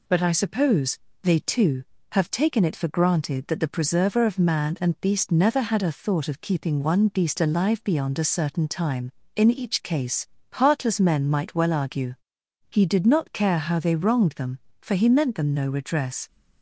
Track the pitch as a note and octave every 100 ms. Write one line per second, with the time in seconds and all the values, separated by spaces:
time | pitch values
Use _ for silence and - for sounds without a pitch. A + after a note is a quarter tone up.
0 | _ F3 F3 E3 F#3 A#3+ C#4+ F3+ C3+ -
1 | - - F#3 E3 - - F#3+ C3 - -
2 | _ G3+ F3+ - D#4 A#3 E3 - D#3+ -
3 | F3+ F3 - C3 - D#3+ D3 - D3+ E3+
4 | F#3+ A#3 A3+ F#3+ E3+ D#3 D3 E3 F3 D#3+
5 | G3 G3+ - D#3+ G3 C4+ G#3+ A3 F#3 -
6 | - F3+ D3 C#3 - F#3 E3 D3 C#3+ F#3
7 | G#3+ G3 E3+ - D#3 D#3+ F#3+ A3 - D3+
8 | C3+ C#3 D#3 - D3 - D3+ - E3 B2+
9 | B2 - - - A3 A#3+ B3 - - D#3
10 | B2 - - - _ - C4+ D4 A#3+ G3+
11 | F3+ D3+ C#3+ D3 - E3 E3+ D#3 C#3 C#3
12 | B2+ B2+ _ _ _ _ _ G#3+ F3+ G3
13 | G3+ D4+ - - G3+ E3+ D#3 E3+ E3 D#3+
14 | F#3 A#3+ F3+ - B2+ C3 - _ - F#3
15 | A#3 C4 D4 G#3+ D3 C#3+ C#3 C#3 - D#3+
16 | B2+ - - _ _ _